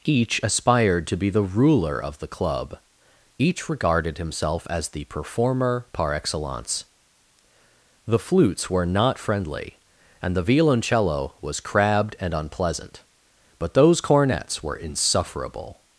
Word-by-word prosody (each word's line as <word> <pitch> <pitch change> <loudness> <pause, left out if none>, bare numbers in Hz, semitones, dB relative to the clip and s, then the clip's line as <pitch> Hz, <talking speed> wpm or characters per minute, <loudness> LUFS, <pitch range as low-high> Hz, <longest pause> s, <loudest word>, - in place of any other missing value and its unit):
Each 120 -8 +2
aspired 110 -6 +3
to 95 - -2
be 100 +2 0
the 105 +1 +2
ruler 105 - +2
of 70 +1 -9
the - - -10
club, - - -5 0.6
each 160 +9 0
regarded 85 - 0
himself 80 0 -4
as 85 -1 -3
the 75 -3 -9
performer 125 - -2
par 80 -5 -2
excellence. 70 -4 -4 1.2
The 115 +1 +2
flutes 180 - +2
were 90 -1 0
not 105 +9 +2
friendly, 95 -9 -5 0.4
and 90 +2 -3
the 90 - 0
violoncello 115 - +2
was - - -5
crabbed 105 +1 +1
and 90 -3 -4
unpleasant, 75 -1 -5 0.5
but 85 - -6
those 160 +5 +7
cornets 145 -5 +2
were - - -5
insufferable. - - -2
100 Hz, 130 wpm, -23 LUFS, 80-125 Hz, 1.2 s, those